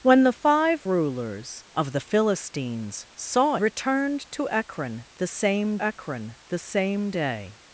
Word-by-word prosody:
When 260 0 +9
the 255 -1 +6
five 305 -1 +3
rulers 125 - -2
of 155 -3 0
the 140 - -1
Philistines 140 - -1
saw 270 +3 +3
returned 270 +6 0
to 285 -2 -3
Ekron 145 - -3
the 180 - -2
same 210 +2 +1
Ekron 140 - -5
the 175 - -3
same 200 +2 -1
day. 115 - -4
195 Hz, 130 wpm, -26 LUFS, -, -, When